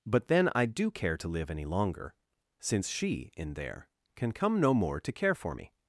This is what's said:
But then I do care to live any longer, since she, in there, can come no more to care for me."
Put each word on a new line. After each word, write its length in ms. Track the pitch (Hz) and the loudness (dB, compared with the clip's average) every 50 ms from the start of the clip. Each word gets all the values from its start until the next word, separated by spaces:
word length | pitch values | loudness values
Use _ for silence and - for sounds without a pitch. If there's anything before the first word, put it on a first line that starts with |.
| _ | _
But 220 | 107 107 123 - | 2 0 0 2
then 220 | - 156 180 185 - - | 4 4 4 4 4 4
I 100 | 120 123 | 2 0
do 260 | 117 113 - 214 220 | 2 2 0 -2 -2
care 260 | - - - 85 80 | -2 0 0 0 0
to 100 | - - | 0 -2
live 220 | 85 82 82 80 73 | -2 -2 -2 -2 -2
any 160 | 80 78 73 | -4 -6 -4
longer, 500 | 73 85 95 104 95 82 - - - _ _ _ _ _ _ _ _ _ _ | -2 0 2 2 2 0 -4 -10 -14 _ _ _ _ _ _ _ _ _ _
since 280 | - - 113 101 92 | -2 0 0 0 0
she, 440 | - - - 196 202 110 64 - - _ | -2 -4 -4 -2 -2 -2 -4 -6 -12 _
in 180 | - 80 76 73 | -8 -8 -6 -6
there, 360 | 76 71 60 - - - _ _ _ _ _ _ | -6 -8 -8 -8 -12 -16 _ _ _ _ _ _
can 160 | - 123 117 | -4 -4 -4
come 280 | 110 - 190 214 226 208 | -2 0 0 0 2 4
no 140 | 156 131 135 | 4 4 6
more 260 | 117 92 76 71 78 | 4 4 2 0 -4
to 120 | - - | -4 -6
care 240 | - - 196 196 180 | -6 0 0 0 0
for 200 | - - 85 69 | 0 -4 -8 -8
me." 200 | - - - _ _ _ | -8 -12 -16 _ _ _